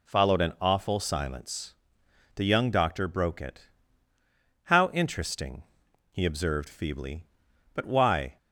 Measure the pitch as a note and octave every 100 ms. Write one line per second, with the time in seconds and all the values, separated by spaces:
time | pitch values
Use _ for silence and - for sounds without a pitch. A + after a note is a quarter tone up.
0 | _ G#2 G2 F#2+ E2+ - F#2 G2 - G2+
1 | - D2+ C#2 B1+ - - - _ _ _
2 | _ _ _ - G2+ G#2+ B2 G2+ E2 -
3 | F#2 F#2 F2 - C2+ - _ _ _ _
4 | _ _ _ _ _ _ - F3 F#3 -
5 | E3 - E2+ - C2+ C2+ - _ _ _
6 | _ - F2+ D2+ E2+ D2+ D2 - D#2+ C2+
7 | C2+ D2+ - _ _ _ _ - - C3
8 | B2 E2 C2+ _ _